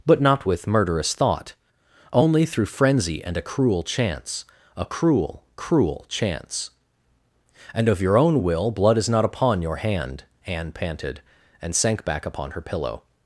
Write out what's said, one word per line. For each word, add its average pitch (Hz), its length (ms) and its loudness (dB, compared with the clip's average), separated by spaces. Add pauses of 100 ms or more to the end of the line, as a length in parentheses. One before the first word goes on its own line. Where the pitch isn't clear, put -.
"But 156 160 6
not 139 240 4
with 90 220 0
murderous 87 460 0
thought 104 400 0 (600)
only 160 320 4
through 117 200 0
frenzy 123 580 2
and 87 140 -4
a 82 40 -2
cruel 107 420 0
chance - 640 -4 (300)
a 87 100 -4
cruel, - 580 0 (120)
cruel 107 520 0
chance. - 640 -6 (1000)
And 113 140 0
of 101 140 2
your 95 160 4
own 147 260 4
will 90 280 0
blood 107 260 4
is 110 120 -2
not 113 160 2
upon 110 360 0
your 80 160 -4
hand," 78 460 -4 (240)
Anne 82 240 -6
panted, 78 500 -8 (400)
and 85 140 -6
sank 110 280 0
back 76 220 -4
upon - 260 -8
her 87 100 -10
pillow. 67 420 -6 (220)